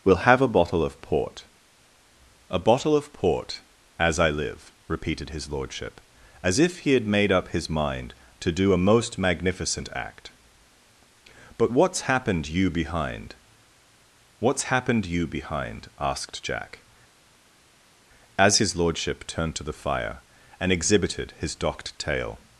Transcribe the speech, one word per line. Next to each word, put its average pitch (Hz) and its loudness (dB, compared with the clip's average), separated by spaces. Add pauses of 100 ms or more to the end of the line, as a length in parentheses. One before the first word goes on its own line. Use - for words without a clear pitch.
we'll 92 6
have 127 8
a 135 4
bottle 90 2
of - -6
port - -4 (1040)
a 92 -4
bottle 131 4
of 143 -4
port, - -2 (360)
as 85 2
I 82 4
live,' 73 -6 (160)
repeated - -6
his 73 -10
lordship, - -10 (420)
as 107 2
if 175 2
he 147 0
had 113 2
made 104 4
up 92 2
his 82 -4
mind 69 -4 (280)
to 92 0
do 95 4
a 90 4
most 113 4
magnificent 87 -2
act. 55 -12 (1300)
'But 113 2
what's 180 2
happened 101 -2
you 90 0
behind? 73 -4 (1040)
what's 131 0
happened 123 0
you 87 -2
behind?' 67 -8 (100)
asked - -6
Jack, 58 -10 (1500)
as 101 6
his 95 0
lordship 85 -2
turned 80 -4
to 73 -10
the 71 -10
fire, 62 -6 (360)
and 92 0
exhibited 87 0
his - -6
docked - -6
tail. 60 -4 (200)